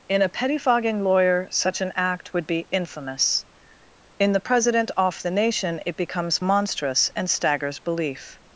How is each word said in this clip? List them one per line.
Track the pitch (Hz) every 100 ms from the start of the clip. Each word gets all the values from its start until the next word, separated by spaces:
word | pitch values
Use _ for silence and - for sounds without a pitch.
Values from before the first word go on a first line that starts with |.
| -
In | 196
a | 185
pettifogging | - 262 294 277 240 226 214
lawyer | 196 185 185 180 185
such | - 196 -
an | 185
act | 185 185 180 -
would | 175 160
be | 165 165
infamous; | 190 175 151 135 135 - - - - - - - - - -
in | 202
the | 196
president | - 247 233 226 226 -
off | 185 -
the | 175
nation | 190 226 220 175 165
it | - 165
becomes | 175 180 170 -
monstrous | 185 202 202 - 139 127 - -
and | 185
staggers | - 160 143 143 143
belief. | - 165 156 131 - - -